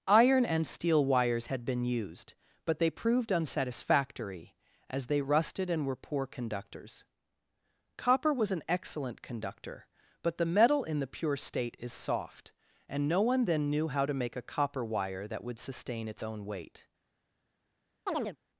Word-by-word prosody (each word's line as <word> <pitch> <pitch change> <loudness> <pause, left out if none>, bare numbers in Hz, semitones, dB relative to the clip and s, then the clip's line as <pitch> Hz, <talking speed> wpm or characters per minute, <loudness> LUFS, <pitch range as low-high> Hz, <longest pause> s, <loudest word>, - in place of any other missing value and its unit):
Iron 245 +5 +8
and 160 -5 +1
steel 155 -1 +3
wires 120 -3 +3
had 130 -2 -3
been 125 0 -1
used, 115 -8 -4 0.3
but 160 -2 0
they 165 -1 +5
proved 230 +5 +1
unsatisfactory, 130 - 0 0.3
as 135 0 -3
they 145 +3 +2
rusted 155 +6 +1
and 160 -4 +1
were 135 -1 -1
poor 135 +1 -3
conductors. 115 -6 -8 0.9
Copper 260 +5 +4
was 220 -7 +1
an 175 -5 -1
excellent 150 -8 -3
conductor, 115 -3 -8 0.4
but 170 0 -1
the 170 - +3
metal 230 +11 +6
in 155 -6 -2
the 135 - -2
pure 145 +2 -2
state 120 -3 -3
is 120 0 -7
soft - - -4 0.4
and 145 +1 0
no 175 +5 +3
one 250 +3 +4
then 155 -4 +2
knew 150 +2 +1
how 140 -2 +1
to 145 - -1
make 125 -3 -2
a 125 - -4
copper 140 +1 -1
wire 95 -3 -3
that - - -6
would 120 -1 -7
sustain 120 -4 -6
its 110 - -7
own 110 -1 -6
weight. 100 -5 -9
140 Hz, 160 wpm, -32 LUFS, 120-170 Hz, 0.9 s, Iron